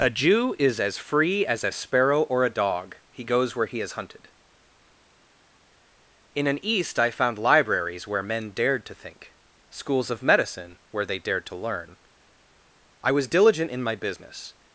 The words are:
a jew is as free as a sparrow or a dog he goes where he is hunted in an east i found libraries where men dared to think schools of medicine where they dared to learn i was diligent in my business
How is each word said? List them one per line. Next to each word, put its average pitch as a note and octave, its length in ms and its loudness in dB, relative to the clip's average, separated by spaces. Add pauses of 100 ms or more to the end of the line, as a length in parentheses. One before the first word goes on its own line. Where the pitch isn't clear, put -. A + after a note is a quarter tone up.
a C3 80 2
jew F#3+ 480 2
is B2+ 220 2
as G2+ 180 -2
free F3 480 0
as A#2+ 180 -2
a G2+ 80 0
sparrow C#3 520 2
or B2+ 200 0
a B2 60 2
dog F#2+ 460 -2 (160)
he B2+ 120 -12
goes B2 320 0
where A2+ 120 0
he A#2 140 -6
is G2 100 -6
hunted - 380 -12 (2000)
in C#3+ 120 0
an C#3+ 160 0
east G3+ 360 -2
i A#2+ 120 2
found A#2+ 260 -2
libraries G#2 720 2
where G2+ 160 -2
men A2 300 -4
dared A#2+ 340 0
to F#2+ 80 -14
think - 400 -18 (340)
schools C3 400 -2
of B2 140 -6
medicine A2+ 560 0 (120)
where G#2 140 -2
they F#2+ 140 -4
dared F#2+ 280 -2
to - 80 -10
learn F2+ 420 -8 (1040)
i C3 100 2
was C#3 140 2
diligent E3 440 4
in B2+ 120 -4
my A2+ 120 0
business - 600 -8 (200)